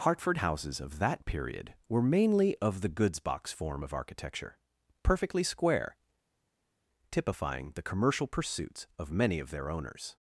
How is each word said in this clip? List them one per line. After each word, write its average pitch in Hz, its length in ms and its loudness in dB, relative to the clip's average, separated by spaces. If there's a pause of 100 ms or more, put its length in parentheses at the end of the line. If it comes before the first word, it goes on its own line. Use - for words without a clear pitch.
Hartford 170 380 2
houses 78 420 0
of 73 220 -8
that 117 240 0
period - 500 -4 (140)
were 117 140 4
mainly 180 600 4
of 95 200 0
the 104 60 0
goods 87 300 2
box - 320 -4
form 71 340 -4
of 69 120 -6
architecture, - 640 -8 (420)
perfectly 185 420 2
square, - 540 0 (1160)
typifying 73 640 -2
the - 80 -6
commercial 123 440 2
pursuits - 600 -6 (100)
of 73 140 -6
many 92 280 2
of 69 100 -8
their 73 200 -6
owners. 73 460 -8 (160)